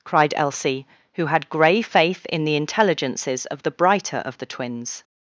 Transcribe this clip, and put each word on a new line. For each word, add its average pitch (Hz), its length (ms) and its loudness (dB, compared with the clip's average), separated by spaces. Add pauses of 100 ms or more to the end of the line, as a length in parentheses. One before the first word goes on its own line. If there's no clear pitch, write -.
cried 151 340 2
Elsie, 139 480 -2 (300)
who 170 120 -2
had 156 220 0
grey 160 320 4
faith 180 460 0
in 160 180 -2
the 151 100 0
intelligences 147 920 0
of - 160 -10
the - 80 -2
brighter 180 460 2
of - 200 -8
the - 80 -10
twins. 120 580 -8 (220)